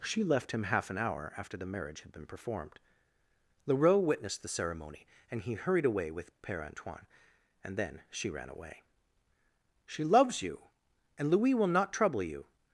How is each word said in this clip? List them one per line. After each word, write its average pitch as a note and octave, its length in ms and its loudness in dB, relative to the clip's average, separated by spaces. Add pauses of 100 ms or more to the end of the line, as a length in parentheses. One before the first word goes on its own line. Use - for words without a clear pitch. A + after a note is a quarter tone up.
She - 200 -2
left D3 280 2
him A2+ 120 -2
half G2+ 260 0
an F#2+ 80 -4
hour E2+ 400 -4
after G2 200 -10
the F#2 80 -8
marriage E2+ 360 -6
had F2+ 100 -20
been D#2 140 -14
performed. F#2 540 -8 (840)
Leroux D3+ 340 6
witnessed D3 420 0
the - 60 -12
ceremony, D#2+ 580 -6 (240)
and A#2 120 -6
he A#2+ 120 -4
hurried E3+ 320 0
away G2 260 2
with E2+ 300 -10
Père E2+ 240 -6
Antoine, - 400 -12 (580)
and F#2+ 140 -6
then F#2+ 320 -4
she - 200 -6
ran C2+ 200 -8
away. - 320 -14 (1040)
She - 180 -6
loves A#3 380 6
you! E2 280 -8 (480)
And D3 120 0
Louis A3+ 240 6
will G#3+ 140 4
not F3+ 240 2
trouble C3+ 300 2
you!" D2 240 -6 (280)